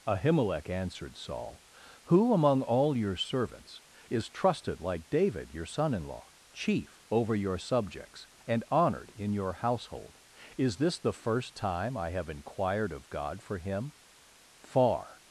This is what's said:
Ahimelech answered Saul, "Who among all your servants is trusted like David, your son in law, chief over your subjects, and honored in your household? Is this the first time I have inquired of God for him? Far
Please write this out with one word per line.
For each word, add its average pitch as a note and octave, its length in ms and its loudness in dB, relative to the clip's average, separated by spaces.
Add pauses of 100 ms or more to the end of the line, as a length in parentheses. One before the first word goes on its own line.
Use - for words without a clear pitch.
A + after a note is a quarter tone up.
Ahimelech G#2 600 2
answered F2+ 460 -4
Saul, - 480 -10 (420)
"Who A3 280 6
among C#3+ 300 6
all C3 340 2
your G2+ 180 0
servants - 680 -4 (280)
is A2+ 200 -2
trusted - 500 0
like F2 300 -4
David, C#3+ 440 0
your E2 120 -6
son D3+ 280 -2
in E2+ 120 -2
law, C2+ 260 -12 (220)
chief - 480 -2 (100)
over A2 240 2
your F#2+ 240 0
subjects, - 680 -4 (200)
and A2+ 220 0
honored C#3 460 2
in G#2 160 -2
your F#2+ 220 0
household? - 680 -4 (380)
Is B2+ 200 2
this E3 200 0
the A2 160 -2
first A#2+ 400 -2
time G2 420 -2
I E2+ 140 -4
have F2 200 -4
inquired F#2 640 -2
of C#2+ 200 -12
God D2+ 320 -6
for G2+ 160 -6
him? G2 340 -4 (680)
Far - 600 2 (120)